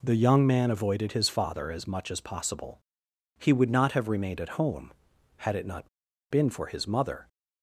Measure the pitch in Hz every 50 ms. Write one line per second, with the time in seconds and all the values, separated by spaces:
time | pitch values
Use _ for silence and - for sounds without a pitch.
0 | - 117 117 113 117 123 135 139 139 131 127 127 123 120 113 98 107 101 98 101
1 | 110 101 - 117 104 - - 117 98 80 80 80 71 78 82 82 - - 95 92
2 | - - 92 - _ - 98 82 - - - - - - - _ _ _ _ _
3 | _ _ _ _ _ _ _ _ - 151 143 123 131 117 120 127 131 139 - 143
4 | 113 110 107 101 98 95 90 - 85 - - - 160 143 92 69 65 - - _
5 | _ _ _ _ _ _ _ _ - 113 101 95 90 95 90 - - _ _ _
6 | _ _ _ _ _ _ - 143 151 127 - - 76 - - 71 - 98 104 127
7 | 139 - 67 - - _ _ _ _ _ _ _